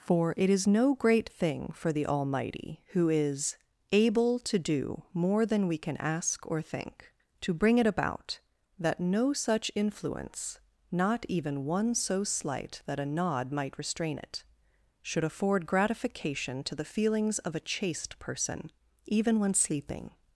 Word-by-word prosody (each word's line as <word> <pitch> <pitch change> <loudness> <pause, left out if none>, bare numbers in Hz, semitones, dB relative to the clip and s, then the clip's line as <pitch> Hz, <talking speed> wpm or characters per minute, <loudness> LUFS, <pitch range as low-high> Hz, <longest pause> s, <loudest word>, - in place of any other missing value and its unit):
For 170 -3 +2
it 190 0 +3
is 195 -1 +4
no 235 +7 +6
great 225 -2 +4
thing 160 -7 -3
for 165 -2 -1
the 150 -1 -1
Almighty, 140 +3 -3
who 175 -3 +2
is 150 -2 +1 0.3
"able 235 +4 +5
to 235 -3 0
do... 155 -2 -2
more 195 +5 +3
than 210 -3 +2
we 165 -2 0
can 155 -1 -6
ask 160 +4 -1
or 160 - -1
think," 155 - -10 0.3
to 190 - -1
bring 215 +8 +5
it 240 - +5
about 215 - -1 0.4
that 165 -1 0
no 205 +10 +2
such 245 -7 +1
influence 210 0 -4 0.3
not 195 +7 +1
even 150 -6 -2
one 195 +10 +1
so 200 -5 +1
slight 155 -9 -3
that 140 0 -4
a 140 - -2
nod 145 -4 -1
might 145 -2 -4
restrain 150 +1 -3
it - - -9 0.6
should 165 - -2
afford 195 +2 0
gratification 190 - -1
to 155 - -4
the 155 0 -7
feelings 215 0 +1
of 175 - -6
a 160 - -6
chaste 180 -7 -3
person - - -4 0.3
even 225 +1 +3
when 200 -1 +2
sleeping. 155 -6 +1
180 Hz, 155 wpm, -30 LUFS, 155-215 Hz, 0.6 s, no